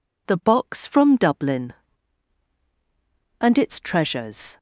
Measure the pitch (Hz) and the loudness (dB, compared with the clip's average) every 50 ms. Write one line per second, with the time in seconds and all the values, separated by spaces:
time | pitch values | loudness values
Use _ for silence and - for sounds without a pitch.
0 | _ _ _ _ _ - 196 175 _ 220 220 254 - _ - - - - - 285 | _ _ _ _ _ -4 -4 0 _ 2 2 2 0 _ -12 -14 -12 -2 2 4
1 | 285 285 277 240 196 160 139 _ 147 139 135 127 123 123 - _ _ _ _ _ | 4 4 4 4 2 0 0 _ -4 -4 -4 -4 -6 -10 -14 _ _ _ _ _
2 | _ _ _ _ _ _ _ _ _ _ _ _ _ _ _ _ _ _ _ _ | _ _ _ _ _ _ _ _ _ _ _ _ _ _ _ _ _ _ _ _
3 | _ _ _ _ _ _ _ _ - 240 233 277 254 - - - - - - 175 | _ _ _ _ _ _ _ _ 0 2 4 4 2 0 -4 -12 -8 -2 -2 -2
4 | 156 - - 127 113 110 107 - - - - _ | -2 -2 -4 -8 -8 -10 -12 -14 -14 -16 -16 _